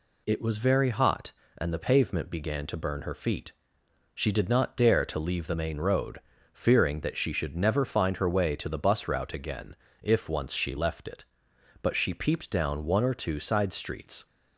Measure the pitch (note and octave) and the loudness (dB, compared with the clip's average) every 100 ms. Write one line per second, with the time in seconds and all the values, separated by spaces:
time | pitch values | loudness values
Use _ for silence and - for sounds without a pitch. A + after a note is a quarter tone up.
0 | _ _ - G#2+ A2+ G#2 B2 C3+ C3+ A2 | _ _ -4 -2 0 0 2 4 2 4
1 | B2 - - _ _ - F2 E2 - C3+ | 2 2 -8 _ _ -4 -2 -2 4 4
2 | B2+ F2+ D#2 E2+ D2+ D2 D2 D#2+ D2+ C#2+ | 4 0 -2 -4 -4 -4 -4 -4 -4 -4
3 | D2 - A#2+ G2 - _ _ _ _ _ | -6 -4 -2 -2 -6 _ _ _ _ _
4 | _ - A2 G#2 F#2+ B2 - - A#2+ E2 | _ -2 0 2 2 2 0 4 4 4
5 | - D#2+ D#2+ F2+ E2 E2 D#2+ D2+ F2 F2+ | 2 -2 -2 -2 -2 -2 -2 -2 0 0
6 | A1 - _ _ _ - - B2 D#2 D2+ | -2 -12 _ _ _ -2 4 6 4 0
7 | C#2+ - D#2+ D2 D#2 D#2+ G2+ B2 C3 G#2+ | -4 -4 -4 -4 -4 0 2 2 0 2
8 | F#2 F#2+ F#2 F#2 E2+ D2 E2 D2+ G2 G#2+ | 2 2 0 2 0 -2 -4 0 2 2
9 | - C2+ C2 D#2 D2 B1 A1+ - _ _ | 0 -4 -4 -8 -8 -10 -12 -18 _ _
10 | - A2 - D#2 C#2 - - C2+ E2 - | 0 0 2 -4 -2 -4 -4 -2 -2 -4
11 | - - - _ _ _ _ - - - | -14 -14 -20 _ _ _ _ -4 -2 0
12 | - - - D#3+ - F#2 D2 D2 D2+ G2 | -4 -2 -2 -2 -2 -2 0 -2 2 2
13 | B2+ B2 - D2 - G#2+ G2+ - - C2+ | 2 -2 -4 -4 0 0 0 -4 -8 -10
14 | - - - _ _ | -8 -12 -12 _ _